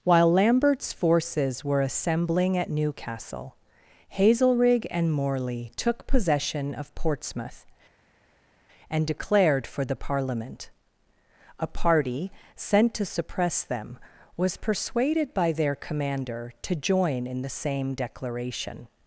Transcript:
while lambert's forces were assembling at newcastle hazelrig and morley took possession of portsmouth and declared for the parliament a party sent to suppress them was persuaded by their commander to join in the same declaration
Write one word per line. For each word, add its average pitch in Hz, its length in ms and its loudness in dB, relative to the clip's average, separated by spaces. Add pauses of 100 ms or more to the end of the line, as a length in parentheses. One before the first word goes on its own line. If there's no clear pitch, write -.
while 170 300 6
lambert's 247 600 4
forces 160 680 0
were 139 180 0
assembling 170 760 0
at 180 140 -2
newcastle 131 840 -6 (640)
hazelrig 240 720 4
and 165 240 0
morley 127 640 -2
took - 320 -4
possession 147 680 2
of - 220 -10
portsmouth - 720 -4 (1200)
and 160 160 0
declared 156 580 2
for - 200 -4
the 127 120 -4
parliament 131 720 -4 (920)
a 160 80 -2
party 156 640 2 (240)
sent 226 380 2
to 202 120 -2
suppress - 560 -4
them 117 340 -8 (400)
was 185 220 -2
persuaded 277 760 -2
by 170 200 2
their 147 220 0
commander 135 760 -4 (100)
to - 120 -2
join 156 540 0
in 127 140 -4
the 135 60 -6
same 135 460 -4
declaration 123 920 -8 (180)